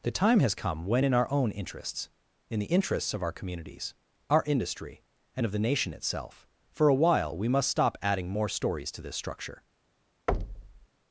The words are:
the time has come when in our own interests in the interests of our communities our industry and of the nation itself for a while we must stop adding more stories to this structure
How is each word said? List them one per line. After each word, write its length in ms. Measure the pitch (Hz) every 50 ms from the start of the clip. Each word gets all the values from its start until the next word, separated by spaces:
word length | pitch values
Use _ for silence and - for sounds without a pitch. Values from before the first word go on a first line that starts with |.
| -
the 60 | 120
time 300 | - - 180 220 247 208
has 160 | 139 107 -
come 320 | - - 95 80 78 82
when 180 | 92 113 127 139
in 80 | 135
our 180 | 127 120 123 -
own 220 | 143 143 131 110
interests 560 | - 104 90 - - - - - - - - - _ _ _ _ _ _ _ _
in 100 | 117 107
the 140 | 104 -
interests 400 | 170 190 190 - 101 85 - -
of 100 | - 98
our 120 | 90 85 -
communities 600 | - 98 92 90 85 80 82 - - - - - _ _ _ _ _ _ _
our 120 | 147 160 -
industry 560 | 151 147 127 90 - - - 82 71 71 - _ _ _ _ _ _ _
and 80 | - 113
of 80 | 107
the 60 | 98 104
nation 340 | 107 117 139 135 - 90
itself 560 | 78 - - - - 78 62 - - - - _ _ _ _ _
for 180 | _ - 151 147
a 60 | 135
while 420 | 135 151 175 165 104 82 73 71
we 140 | 85 107 120
must 200 | 127 139 135
stop 300 | - - - 139 120 - -
adding 300 | - 101 101 95 90 90
more 180 | 98 107 107
stories 440 | 101 - - 143 107 85 76 69 -
to 100 | - -
this 140 | 73 73 69
structure 480 | - - - 71 - - - - - _ _ _ _ _ _ _ _ _ _ _ _ _ - - - - - - - - - - - - _ _ _ _ _